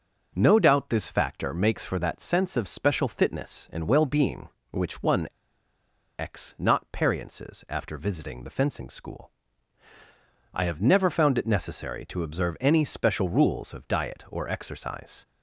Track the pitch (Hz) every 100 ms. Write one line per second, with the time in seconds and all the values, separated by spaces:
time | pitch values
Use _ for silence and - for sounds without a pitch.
0 | _ _ _ - 120 214 165 143 - 113
1 | - - 67 - 71 78 107 110 - 92
2 | 82 - - 175 190 131 101 - 143 -
3 | 135 - - 78 - - - 85 80 139
4 | 147 147 107 53 - _ _ 87 90 -
5 | 156 117 78 _ _ _ _ _ _ _
6 | _ - 80 - - - 87 139 _ -
7 | 151 82 53 - - - - 76 - 73
8 | 87 82 71 62 60 - 143 - - -
9 | - - - _ _ _ _ _ _ -
10 | - _ _ _ _ - 87 80 110 190
11 | 185 - 151 120 110 104 - - 67 58
12 | - 92 80 80 87 80 139 160 151 -
13 | 113 - 92 107 131 62 52 62 - 82
14 | 67 - - 82 - 92 - - - -
15 | - - - _